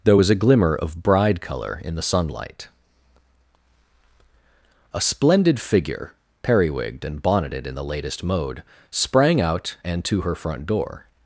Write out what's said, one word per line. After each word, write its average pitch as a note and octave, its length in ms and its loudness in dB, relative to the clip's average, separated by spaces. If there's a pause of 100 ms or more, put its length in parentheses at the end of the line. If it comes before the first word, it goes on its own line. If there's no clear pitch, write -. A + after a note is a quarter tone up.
There G2+ 140 6
was F#2+ 140 6
a G#2+ 60 4
glimmer G2+ 400 4
of E2 280 -6
bride G2 380 4
color G#1+ 420 -8
in E2 120 -6
the D#2+ 80 -6
sunlight. D#2 680 -4 (2250)
A G2 80 -6
splendid E3 600 2
figure, - 520 -2 (280)
periwigged C#2+ 640 0
and D2+ 180 -8
bonneted C#2 460 -2
in C2 80 -10
the C#2 80 -8
latest C#2+ 400 -8
mode, D#2+ 400 -4 (280)
sprang C#3+ 500 2
out E2 400 -4
and F2 240 -4
to G2 160 0
her E2+ 140 -4
front D#2 320 -8
door. - 400 -4 (180)